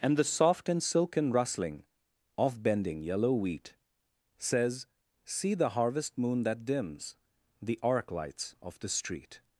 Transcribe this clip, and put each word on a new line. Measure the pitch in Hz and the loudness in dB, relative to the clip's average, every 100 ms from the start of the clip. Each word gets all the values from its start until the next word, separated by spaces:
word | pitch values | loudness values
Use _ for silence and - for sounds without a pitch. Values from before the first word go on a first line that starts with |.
And | 131 147 | 4 4
the | |
soft | 139 - 160 180 - | 2 4 4 4 0
and | 170 | -2
silken | - 170 175 - 143 | 2 2 2 0 2
rustling | 120 123 - 85 73 - _ _ _ _ - | 2 2 -2 -4 -6 -16 _ _ _ _ 0
Of | 131 117 | 0 2
bending | 110 104 92 78 | 2 2 0 -4
yellow | 80 95 117 | -4 0 2
wheat | 127 95 78 - _ _ _ _ _ _ _ | 2 0 -4 -10 _ _ _ _ _ _ _
Says, | - 123 120 127 - _ _ _ | -2 2 2 -2 -14 _ _ _
"See | - - 196 | -10 -4 -2
the | 202 139 | 2 0
harvest | 113 120 139 147 - | 2 2 0 -4 -2
moon | 120 123 | 0 0
that | 110 113 | 0 -2
dims | 113 139 90 73 - - _ _ _ _ | -2 -2 -2 -10 -16 -18 _ _ _ _
The | 104 117 | -4 0
arc | 120 127 - | 2 2 0
lights | 85 76 - - - | -6 -6 -8 -12 -10
of | 90 - | -14 -8
the | 98 | -6
street." | - - 82 - - _ | -6 -6 -10 -10 -20 _